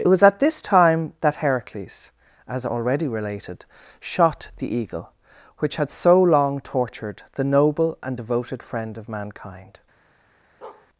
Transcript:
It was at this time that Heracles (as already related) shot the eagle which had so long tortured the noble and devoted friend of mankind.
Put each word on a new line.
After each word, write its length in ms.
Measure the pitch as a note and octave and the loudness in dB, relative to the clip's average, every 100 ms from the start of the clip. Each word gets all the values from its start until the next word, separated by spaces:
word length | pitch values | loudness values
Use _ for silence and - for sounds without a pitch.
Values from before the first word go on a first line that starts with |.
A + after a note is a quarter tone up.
It 60 | F3 | 4
was 160 | F#3 | 6
at 160 | G3+ G3+ | 6 6
this 240 | D4 - | 0 0
time 500 | - F#3+ E3+ D#3+ D#3 _ | 2 4 6 2 -4 _
that 140 | D#3 | -2
Heracles 720 | - D3 B2+ - G#2 F#2+ - - _ _ _ - | 0 -2 -2 -4 -12 -10 -10 -12 _ _ _ -10
(as 180 | B2+ | -6
already 420 | B2 A#2+ A#2 C#3+ D#3 | -4 -4 -2 -2 -2
related) 600 | A2 G#2 G2+ - F2+ - - - _ | -4 -6 -8 -10 -14 -16 -20 -20 _
shot 520 | - - E3 - - - | -6 2 2 2 -16 -10
the 80 | |
eagle 460 | - A#2+ A2 E2+ - _ _ _ _ _ | -6 -4 -4 -8 -10 _ _ _ _ _
which 160 | D3 | -4
had 160 | - D3 | -2 -2
so 280 | - F3 F3+ | 2 4 6
long 400 | F3+ D3 C#3+ C#3 | 6 4 2 -2
tortured 640 | - C3 A#2+ - G#2+ G2+ - | -4 -2 -2 -6 -10 -10 -14
the 80 | - | -4
noble 560 | C3+ C#3 D3+ D3 E3 - | 2 4 4 2 -2 -2
and 160 | B2+ | -10
devoted 480 | B2 A2+ B2 A#2+ B2 | -10 -4 -4 -4 -12
friend 340 | - A#2 A2 A2 | -8 -8 -8 -10
of 120 | A2 | -10
mankind. 720 | G#2+ G#2 - G2+ F#2 F#2+ - _ _ _ _ _ _ _ _ - - _ | -10 -10 -12 -16 -16 -20 -20 _ _ _ _ _ _ _ _ -20 -20 _